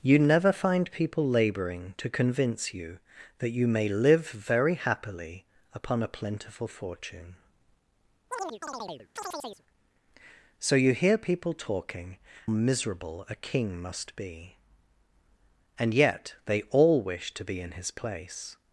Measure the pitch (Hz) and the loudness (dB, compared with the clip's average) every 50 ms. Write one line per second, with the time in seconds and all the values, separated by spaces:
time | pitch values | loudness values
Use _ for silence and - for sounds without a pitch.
0 | - 131 139 147 147 147 151 170 180 196 190 - - 190 180 180 180 - - - | 8 6 6 8 8 6 6 6 4 2 2 2 0 0 2 0 0 -2 -2 -4
1 | 165 156 - 165 151 135 120 117 113 107 95 101 92 87 90 87 90 92 95 - | -4 -2 0 -2 0 2 4 4 4 2 2 -2 -6 -6 -6 -8 -12 -12 -14 -10
2 | - 123 - - 127 123 123 139 135 120 113 - - - - 92 85 82 87 - | -8 -6 -2 0 0 0 2 2 0 0 0 -4 -8 -10 -8 -10 -12 -12 -14 -18
3 | _ _ - - - - _ _ 127 120 117 123 123 117 113 110 107 104 98 104 | _ _ -20 -20 -20 -20 _ _ -6 -4 0 2 2 2 2 2 0 0 0 4
4 | 120 143 160 165 156 - - 107 101 - 120 117 135 160 180 - - 127 110 - | 6 6 6 6 4 -8 -14 -12 -2 0 2 2 2 2 0 0 -2 -2 -2 -2
5 | - 113 95 85 85 80 87 95 _ _ _ _ _ _ - - - - 127 117 | -4 -12 -12 -12 -12 -12 -14 -16 _ _ _ _ _ _ -16 -14 -6 -2 -2 -2
6 | 113 - - - 110 104 104 104 - - - - 117 110 - - 104 90 87 _ | -2 -4 -6 -8 -6 -6 -6 -8 -10 -16 -12 -12 -12 -12 -10 -12 -12 -12 -10 _
7 | - - - 82 85 87 90 _ _ _ _ _ _ _ _ _ _ _ _ _ | -14 -14 -14 -16 -20 -20 -20 _ _ _ _ _ _ _ _ _ _ _ _ _
8 | _ _ _ _ _ _ 508 480 392 339 226 202 330 302 262 240 214 190 160 127 | _ _ _ _ _ _ -10 -8 -8 -10 -10 -12 -12 -12 -10 -10 -10 -10 -10 -12
9 | - _ _ 440 415 370 - 302 294 233 196 - _ _ _ _ _ _ _ _ | -16 _ _ -10 -6 -4 -4 -4 -4 -6 -8 -12 _ _ _ _ _ _ _ _
10 | _ _ _ - - - - - _ _ _ _ - - 143 135 131 131 123 - | _ _ _ -20 -20 -20 -20 -20 _ _ _ _ 0 2 4 6 6 6 4 6
11 | 170 190 220 214 - - 175 175 - 170 160 - - - 104 92 - - - 92 | 4 4 4 4 2 -2 -2 -2 -2 -6 -6 -6 -4 -2 -2 -2 -4 -6 -12 -12
12 | 85 92 95 _ _ - - - - - 110 107 113 127 131 123 - 113 95 87 | -12 -14 -16 _ _ -20 -20 -10 -4 -2 0 2 2 2 2 0 -2 -4 -6 -6
13 | 90 82 80 90 98 - 123 _ - - - 135 117 101 90 87 87 90 90 - | -8 -10 -10 -12 -10 -12 -12 _ -8 -2 -2 0 0 0 -4 -6 -8 -8 -8 -10
14 | - - _ - 101 92 82 82 85 92 _ _ _ _ _ _ _ _ _ _ | -12 -12 _ -10 -10 -10 -12 -14 -18 -20 _ _ _ _ _ _ _ _ _ _
15 | _ _ _ _ _ _ _ _ _ _ _ _ _ _ _ - 123 113 110 127 | _ _ _ _ _ _ _ _ _ _ _ _ _ _ _ -2 0 2 6 6
16 | 147 123 - - _ - - _ _ - 104 104 - _ - 139 156 170 165 135 | 6 4 4 -2 _ -18 -18 _ _ 0 0 0 0 _ 6 6 8 8 6 4
17 | 98 95 90 85 - - _ - 101 - 98 90 90 82 80 90 90 - _ - | 2 -2 -6 -6 -8 -12 _ -10 -8 -6 -6 -6 -8 -8 -10 -10 -10 -10 _ -8
18 | - 113 98 85 85 - - - - - - _ _ _ | -8 -6 -8 -8 -10 -12 -14 -14 -14 -16 -18 _ _ _